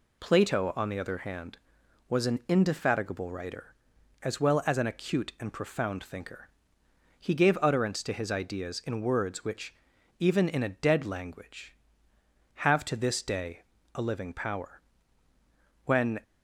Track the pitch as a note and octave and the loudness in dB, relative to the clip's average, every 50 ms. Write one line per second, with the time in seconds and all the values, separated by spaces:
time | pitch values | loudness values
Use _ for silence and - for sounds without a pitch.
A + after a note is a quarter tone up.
0 | _ _ _ _ - - E3+ F3+ G3+ - - G2+ F#2 F2+ - - G#2+ G#2 G2+ G2 | _ _ _ _ 0 4 6 6 6 6 2 0 0 0 -2 -2 -2 -2 -2 -4
1 | F#2+ G2 F#2 F2+ - G2+ F#2 F2+ E2+ E2+ - _ _ _ _ _ _ _ _ _ | -4 -4 -6 -6 -6 -8 -10 -10 -10 -14 -16 _ _ _ _ _ _ _ _ _
2 | _ _ A#2+ B2+ A#2+ B2 A#2+ B2 - - F3 F#3 F#3 F3+ D#3 - - C3+ A#2 A2 | _ _ -2 0 0 0 -2 -2 0 2 4 4 6 4 2 0 2 2 2 2
3 | G2+ - F#2+ - F#2 F2 F2+ F2+ F2+ F2+ - - - - _ _ _ _ _ _ | 0 -4 -6 -8 -6 -8 -8 -8 -8 -10 -10 -12 -14 -18 _ _ _ _ _ _
4 | _ _ _ _ - C3 - - C#3+ C#3+ D3 D3+ - D#3 C3+ C3 A#2+ A2+ - - | _ _ _ _ -6 -6 -2 2 2 4 4 4 2 0 0 2 0 -2 -4 -6
5 | - - - C3+ G#2+ - _ - A#2 G#2+ - - G#2 - - - B2 G#2 G2 F#2 | -6 -2 -2 -2 -2 -2 _ -8 -10 -8 -6 -8 -10 -8 -4 -4 -2 -2 -4 -6
6 | - - - F#2 E2+ - - - - _ _ _ _ _ _ _ _ _ _ _ | -8 -10 -12 -12 -12 -12 -16 -18 -20 _ _ _ _ _ _ _ _ _ _ _
7 | _ _ _ _ - - E3 C#3 F3 F#3+ F3+ - D3+ D3+ C#3+ C3 A2+ G#2+ G2 - | _ _ _ _ -2 -2 4 6 6 6 6 6 4 4 4 4 2 0 -2 -4
8 | - - G2+ - A2+ G2+ G#2 G2 F#2+ F#2 G2+ G2 F2+ F2 F2 - - D3 A#2+ A2 | -4 -4 -4 -4 -2 -2 -2 -2 -2 -4 -4 -6 -6 -6 -8 -8 -6 -4 -4 -2
9 | A2 A#2+ B2+ A#2+ G2+ F#2 F#2 - _ A2 G#2+ - - - _ _ _ _ _ _ | 0 2 2 2 0 0 -4 -6 _ -6 -6 -6 -12 -16 _ _ _ _ _ _
10 | _ _ _ _ E3+ F3+ E3+ G3 F#3 E3 D#3+ C3+ A#2+ G2+ F#2+ _ - D3 D#3 D#3 | _ _ _ _ 2 4 4 4 2 2 2 0 -2 -2 -4 _ 2 4 4 4
11 | C3+ G#2 F#2+ F2+ F2+ F2 - - - - - - - - _ _ _ _ _ _ | 2 -4 -6 -6 -8 -10 -12 -16 -20 -18 -18 -18 -18 -18 _ _ _ _ _ _
12 | _ _ _ _ _ _ _ _ _ _ _ - - D3 D3 D3 - - C3 A2+ | _ _ _ _ _ _ _ _ _ _ _ 0 4 4 4 4 2 -4 -4 -2
13 | A#2 B2 A#2 - - - G#2 F#2 F2 E2+ E2+ - _ _ _ _ _ _ _ - | -2 -2 -2 -2 -4 -4 -4 -4 -4 -6 -10 -14 _ _ _ _ _ _ _ -4
14 | A#2 A2+ A2 F#2 F#2 F2 E2+ - - A2+ G#2 F#2+ F2 - - - _ _ _ _ | -4 -2 -4 -4 -6 -10 -8 -6 -6 -4 -4 -4 -6 -10 -16 -20 _ _ _ _
15 | _ _ _ _ _ _ _ _ _ _ _ _ _ _ _ _ _ - C3 B2+ | _ _ _ _ _ _ _ _ _ _ _ _ _ _ _ _ _ 2 4 4
16 | A#2+ A#2 A2 G#2+ - _ _ _ | 4 2 -2 -4 -8 _ _ _